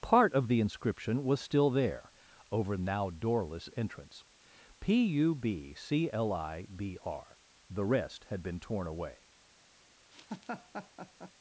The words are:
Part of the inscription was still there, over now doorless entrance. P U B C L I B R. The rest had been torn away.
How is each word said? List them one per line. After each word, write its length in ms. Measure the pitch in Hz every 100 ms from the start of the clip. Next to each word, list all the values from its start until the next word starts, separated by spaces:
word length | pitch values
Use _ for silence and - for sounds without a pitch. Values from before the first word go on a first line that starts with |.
Part 320 | - 233 226
of 140 | 135 117
the 120 | 120
inscription 640 | 107 - 117 - - 123
was 160 | 131 139
still 300 | - 143 143
there, 420 | 127 120 65 - - - - -
over 240 | 107 98 98
now 300 | 92 101 98
doorless 600 | 82 110 117 82 82 - -
entrance. 480 | 110 - 71 - - _ - - - -
P 260 | - 233 226
U 300 | 143 160 151
B 380 | 120 90 69
C 360 | 69 - 151 165
L 200 | 107 113
I 340 | 87 78 80 95
B 240 | 95 101 90
R. 340 | 90 76 - - _ _ _
The 160 | 92 101
rest 380 | 127 78 - -
had 160 | 98
been 160 | 87 87
torn 300 | - 107 85
away. 400 | 82 78 64 - _ _ _ _ _ _ _ _ - - 190 - 233 - 208 190 - 185 _ 180 _